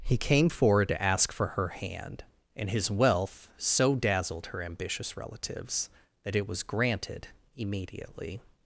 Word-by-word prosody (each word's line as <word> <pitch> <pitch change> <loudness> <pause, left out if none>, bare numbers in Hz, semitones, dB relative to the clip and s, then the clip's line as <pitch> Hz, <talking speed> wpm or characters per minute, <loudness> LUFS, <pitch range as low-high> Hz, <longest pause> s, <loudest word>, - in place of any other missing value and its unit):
He 125 - +1
came 145 +8 +5
forward 105 -9 +4
to - - -1
ask 95 -1 +4
for - - -2
her - - -3
hand, - - -10 0.3
and 105 - -5
his 105 0 0
wealth 100 -4 +2
so 130 +1 +4
dazzled 95 -9 -1
her 90 - -7
ambitious 85 -1 -6
relatives - - -5 0.3
that 100 0 -5
it 100 -1 +1
was 90 +4 -4
granted 105 -1 -2 0.3
immediately. 100 -4 -8
100 Hz, 145 wpm, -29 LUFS, 95-115 Hz, 0.3 s, came